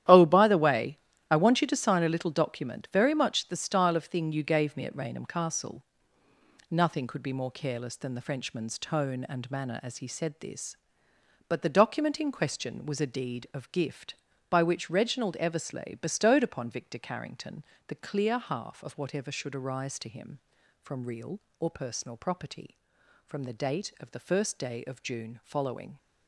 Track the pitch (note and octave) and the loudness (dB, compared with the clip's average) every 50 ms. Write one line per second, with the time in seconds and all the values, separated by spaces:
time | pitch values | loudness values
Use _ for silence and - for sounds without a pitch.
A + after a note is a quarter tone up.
0 | _ - F3+ F#3 F3 D3+ F3+ F#3+ G#3+ G#3+ G#3 E3 D3+ D3+ B2+ A2+ A#2 A2+ D3+ _ | _ 12 12 12 12 10 8 6 8 8 6 4 4 4 2 2 -2 -4 -8 _
1 | _ _ _ _ _ _ D#3 D#3 F3 A3+ B3+ - D#4 C4 C#4+ - - A3+ F#3+ F3 | _ _ _ _ _ _ 4 6 8 6 6 4 2 0 0 0 2 2 4 4
2 | E3+ E3 D#3+ E3+ - F3 C#3 - D#3 - - - C#3+ A#2+ A2+ - - - - F#3+ | 4 2 0 0 -2 -2 0 0 0 0 -2 -8 -8 -8 -8 -10 -12 0 2 4
3 | A3+ C#4 D#4 D4+ C#4 - - - - _ F3+ - - - - F#3+ F3+ F3 E3+ E3 | 4 4 4 2 0 2 0 -4 -4 _ -8 -8 -6 0 2 4 4 4 2 0
4 | D#3 - - F3 D#3+ D#3 D3+ D3+ C#3+ - D#3+ D3+ D3+ D3 - - - - - C#3 | -2 -2 -4 -4 -2 -2 -2 -2 0 2 2 2 2 0 -2 -6 -8 -8 -8 -8
5 | C3+ A#2+ B2 B2 B2 - - E3+ E3+ E3 - - - - - C3+ _ _ _ _ | -8 -8 -8 -8 -10 -6 -4 -4 -4 -2 -4 -6 -8 -8 -12 -14 _ _ _ _
6 | _ _ _ _ _ _ _ _ _ _ _ - _ _ E3 E3 F3 E3 - D#3 | _ _ _ _ _ _ _ _ _ _ _ -20 _ _ 2 2 2 2 2 -4
7 | B2+ A#2 - B2 A#2+ C#3 C3 C3+ B2+ B2+ - - - C3+ A#2+ A#2 A#2+ A#2+ - - | -6 -4 -8 -6 -6 -4 -4 -4 -6 -6 -6 -6 -6 -4 -4 -4 -8 -10 -10 -8
8 | - C3+ B2 B2 - - D3 C3 A#2 - - A#2+ A2 A2+ - - - - E3 D3+ | -8 -6 -6 -6 -6 -6 -6 -6 -6 -8 -8 -8 -8 -8 -8 -8 -6 -2 -2 0
9 | C#3+ C3+ C3 B2+ B2+ - C#3+ B2+ B2 A#2+ C3+ C3+ C3+ B2 A2+ - - B2 - - | 0 -2 -4 -6 -6 -6 -8 -8 -6 -6 -6 -6 -4 -6 -6 -8 -8 -10 -12 -10
10 | C3 B2 - - E3 D#3 D3 _ - C#3 - - - - - _ _ _ _ _ | -12 -10 -6 -6 -6 -6 -6 _ -12 -12 -10 -10 -10 -12 -12 _ _ _ _ _
11 | _ _ _ _ _ _ _ _ _ _ E3+ D3+ - D#3+ C3+ F#3+ G#3+ A3+ - - | _ _ _ _ _ _ _ _ _ _ -2 0 0 4 8 8 8 8 6 0
12 | D4+ D4+ C#4+ - D#4 C#4+ B3+ - E3 C#3+ - - - B2 - - - D3+ D3 C3+ | 0 0 0 0 -2 -4 0 0 -2 -2 -2 -6 -8 -8 -8 -8 -6 -6 -2 -2
13 | D3+ B2+ - C3 B2+ B2 B2 A#2+ A2+ - - C3+ A#2+ _ - F#3 E3 A#2 - - | -2 -2 -2 -6 -6 -4 -6 -8 -10 -10 -12 -12 -12 _ 0 0 0 0 -2 -12
14 | - - - _ _ _ _ _ _ _ F#3 E3+ E3+ E3+ F3 F3+ - - E3 F#3+ | -18 -18 -20 _ _ _ _ _ _ _ 4 4 4 4 0 -2 -2 0 2 2
15 | A3+ A#3 - B3+ A#3 F#3+ E3 - E3 E3+ E3 E3 - - - - - - - - | 2 2 0 -2 -2 -4 -2 -2 -2 -2 -2 -4 -6 -6 -10 -10 -10 -10 -10 -6
16 | - D#3+ - - - A3 C4 D4 B3 - - - A#2 A#2 - B2+ - _ - A#2 | -6 -4 -2 4 6 6 6 6 4 2 -2 -8 -8 -6 -8 -8 -10 _ -12 -12
17 | - - B2+ A2+ A2+ - - - - - - D#3 - _ _ _ _ - D3 _ | -8 -8 -8 -8 -8 -10 -12 -12 -12 -12 -12 -14 -16 _ _ _ _ -12 -12 _
18 | - - - G3+ G3+ A3 A#3 B3 A#3+ - D3+ A#2 - - - - - C#3+ - - | -10 -4 -2 0 2 2 0 -2 -2 -4 -6 -6 -6 -12 -14 -12 -14 -12 -8 -6
19 | C#3+ - - C#3+ B2+ D3 C#3+ - - D3 C3 C#3 C3 C3+ C3 C3 C3+ C#3 - - | -8 -6 -6 -8 -8 -6 -10 -8 -8 -8 -8 -6 -6 -4 -4 -4 -6 -6 -8 -10
20 | - A2 G2+ - - - C#3+ - _ _ _ _ _ _ _ _ _ - C#3+ B2+ | -12 -12 -14 -14 -14 -16 -18 -18 _ _ _ _ _ _ _ _ _ -10 -8 -6
21 | A#2+ A#2+ A#2 A2+ A2+ A#2+ F3+ G#3+ _ _ _ _ E3 E3 _ - C#3+ A#2+ A2+ - | -6 -8 -8 -8 -8 -10 -12 -12 _ _ _ _ -4 -4 _ -6 -8 -6 -6 -8
22 | - B2+ A#2 - - F#3 F3 - - - - - - - _ _ _ _ _ _ | -8 -10 -12 -6 -4 -4 -4 -4 -8 -14 -12 -14 -16 -18 _ _ _ _ _ _
23 | _ _ _ _ _ _ - C#3+ C3+ B2 A#2 - C#3+ C3+ C#3+ F3+ G#3 - _ - | _ _ _ _ _ _ -8 -8 -6 -8 -4 -2 -2 -2 -2 -2 -4 -8 _ -14
24 | C#3 A#2+ - B2 - - F3+ G3 G#3+ - - _ C#3+ B2 A#2+ A#2 - - C3 - | -18 -14 -14 -16 -2 0 0 2 2 -2 -4 _ -6 -6 -6 -8 -8 -10 -12 -10
25 | - - B2+ A#2 A2+ A2 A#2+ A2+ _ - - D3 C#3 C3 A2+ F#2+ G2 G2 C#3+ - | -8 -6 -6 -6 -6 -10 -12 -16 _ -4 -2 -2 -2 -2 -4 -6 -10 -14 -16 -20
26 | _ _ _ _ _ | _ _ _ _ _